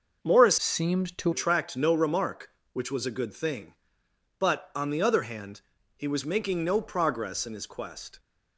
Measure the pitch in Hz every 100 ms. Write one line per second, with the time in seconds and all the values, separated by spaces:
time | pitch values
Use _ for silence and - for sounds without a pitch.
0 | _ _ 156 214 233 - - - 170 185
1 | 185 - 170 165 175 170 - 127 151 165
2 | 156 175 151 - - _ _ 131 120 135
3 | 123 117 117 - 160 123 82 _ _ _
4 | _ _ _ _ 185 147 - 143 143 147
5 | 220 208 117 113 101 101 _ _ _ _
6 | 143 143 139 202 208 180 165 208 - 180
7 | 160 117 101 95 117 107 - - 98 78
8 | - - _ _ _